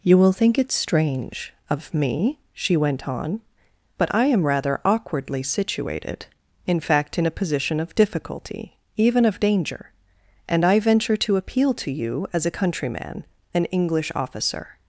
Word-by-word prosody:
"You 180 0 +8
will 190 +1 +7
think 230 +5 +3
it 265 0 +1
strange 155 - -1 0.2
of 155 +4 -4
me," 155 - 0
she 180 -4 +1
went 145 -3 -1
on, 155 - -4 0.6
"but - - 0
I 245 - +4
am 225 - +3
rather 140 -1 0
awkwardly 150 -11 -1
situated, 195 +9 -4 0.4
in 175 -2 +1
fact 150 -1 +1
in 170 - +2
a 165 - -1
position 155 -3 -1
of 165 - -9
difficulty, 215 -2 -2 0.2
even 235 +2 +4
of 210 -3 +1
danger, 205 -6 0 0.6
and 170 0 +2
I 195 +4 +6
venture 220 0 +3
to 205 -2 +2
appeal 260 +8 +1
to 145 - -5
you 125 +7 -4
as 170 -1 -1
a 170 - -2
countryman, 160 - -4 0.3
an 175 -1 +2
English 165 -4 -1
officer." 130 -1 -3
175 Hz, 155 wpm, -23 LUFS, 150-210 Hz, 0.6 s, You